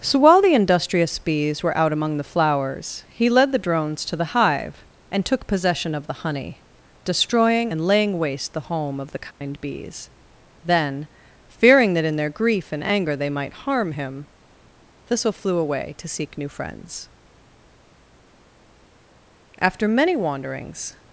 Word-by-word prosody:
So 280 - +3
while 320 +7 +9
the 380 -6 +6
industrious 180 - +2
bees 150 -2 -2
were 170 -2 -1
out 160 -1 +2
among 155 0 -2
the 145 - -4
flowers, 145 -5 -2
he 235 0 +2
led 260 +3 +5
the 260 - +1
drones 160 -4 -2
to - - -5
the 170 -1 -4
hive, 235 -2 +1 0.3
and 195 0 -1
took 260 +6 -2
possession 180 -5 -1
of 150 -1 -7
the - - -9
honey, 145 -5 -6 0.5
destroying 230 +5 +2
and 165 -7 -4
laying 205 -1 +3
waste 145 -4 -4
the 160 -3 -8
home 150 -5 -4
of 135 +2 -11
the - - -7
kind 140 0 -11
bees; 145 - -11 0.5
then, 155 -4 0 0.5
fearing 235 -5 +7
that 165 -1 +1
in 155 -1 -1
their 150 0 -1
grief 210 0 -1
and 150 0 -6
anger 185 -8 0
they 145 0 -3
might 140 -1 -7
harm 245 - -1
him, 140 -1 -9 0.8
Thistle 235 -1 0
flew 190 -3 -3
away 145 -3 -3
to 170 - -11
seek 150 -2 -7
new 145 -1 -7
friends. - - -11 2.5
After 185 +3 +1
many 290 +11 +3
wanderings 140 - -6
165 Hz, 155 wpm, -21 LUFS, 150-210 Hz, 2.5 s, while